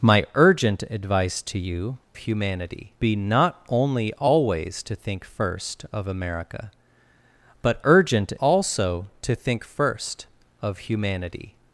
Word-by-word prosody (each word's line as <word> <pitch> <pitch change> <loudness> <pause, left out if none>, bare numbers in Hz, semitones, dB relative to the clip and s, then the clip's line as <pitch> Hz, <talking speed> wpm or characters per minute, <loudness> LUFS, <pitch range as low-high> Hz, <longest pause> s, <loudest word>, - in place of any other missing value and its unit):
My 105 -3 +7
urgent 140 - +6
advice 100 -4 -1
to 100 - -5
you 95 +8 -6 0.2
humanity 100 -2 -5
be 115 -2 +2
not 115 - +2
only 120 -3 +1
always 115 - +1
to - - -7
think 95 -4 -8
first - - -5
of 105 -2 -6
America, 95 +4 -7 0.9
but 120 -1 +1
urgent 140 - +6
also 135 - +2 0.2
to 125 - 0
think 120 -2 -3
first - - -3 0.3
of 100 -2 -4
humanity. 100 -6 -5
105 Hz, 120 wpm, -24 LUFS, 95-120 Hz, 0.9 s, My